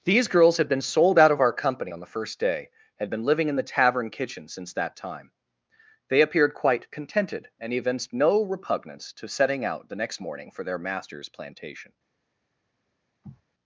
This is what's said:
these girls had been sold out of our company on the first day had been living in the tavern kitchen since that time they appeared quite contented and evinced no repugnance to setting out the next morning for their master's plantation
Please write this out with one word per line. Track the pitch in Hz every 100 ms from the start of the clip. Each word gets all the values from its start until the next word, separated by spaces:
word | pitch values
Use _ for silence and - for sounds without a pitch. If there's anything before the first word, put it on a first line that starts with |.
these | - 214 233
girls | 180 170 165
had | 139
been | 135
sold | - 160 175 175
out | 156
of | 147
our | 127
company | - 143 127 98
on | 85
the | 87
first | 113 107 -
day | 101 80 71 _ _ _
had | 104
been | 110
living | 117 151 151
in | 139
the |
tavern | 131 - 127 123 113
kitchen | - 131 - 78
since | - 87
that | - 85 -
time | 92 76 69 _ _ _ _ _ _ _ _
they | 131
appeared | 151 165 147
quite | - 143 123 -
contented | - 147 214 196 - - _
and | 113
evinced | 123 120 127 -
no | 120 151 208
repugnance | 202 185 - 95 80 73 -
to | - 107
setting | - 135 139 107
out | 80 -
the | 101
next | 117 -
morning | 92 71 71
for | -
their | 90 90
master's | 90 95 - 73 71
plantation | - 73 73 80 69 - _ _ _ _ _ _ _ _ _ _ _ _ _ - - _ _